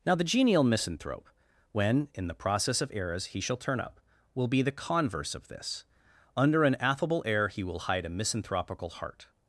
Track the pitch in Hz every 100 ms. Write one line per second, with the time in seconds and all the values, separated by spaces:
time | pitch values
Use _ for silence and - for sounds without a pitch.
0 | - 180 170 233 262 180 127 110 - 78
1 | 73 60 - _ _ _ _ 107 104 127
2 | 147 - 87 - 95 101 - 123 139 107
3 | 90 90 - 98 - 127 - 127 - -
4 | _ _ _ 127 123 131 131 135 - 170
5 | 139 90 - - - - - - - _
6 | _ _ _ - 139 156 147 131 127 139
7 | 160 165 110 107 104 - 92 85 - 92
8 | 82 87 107 117 - 95 - 95 - -
9 | 73 - - _